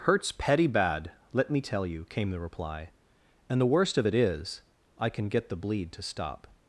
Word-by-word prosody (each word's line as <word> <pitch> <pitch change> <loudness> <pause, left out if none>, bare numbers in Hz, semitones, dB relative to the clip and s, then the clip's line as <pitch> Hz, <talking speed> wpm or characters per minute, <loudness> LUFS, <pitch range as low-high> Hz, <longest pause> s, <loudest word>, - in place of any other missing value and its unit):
"Hurts 180 +4 +4
petty 145 +4 +4
bad, 85 - +2 0.2
let 135 +4 +1
me 140 -1 +2
tell 100 -8 -3
you," 80 -2 -7
came 105 -1 -3
the 90 - -5
reply; 80 -1 -8 0.6
"and 125 0 +2
the 125 - +6
worst 180 +8 +4
of - - +3
it 105 +2 +3
is, 95 -11 +1 0.4
I 115 +1 0
can 105 -3 -4
get 120 +2 -1
the 95 - -5
bleed 95 -2 -4
to - - -14
stop. - - -7
105 Hz, 205 wpm, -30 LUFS, 85-130 Hz, 0.6 s, the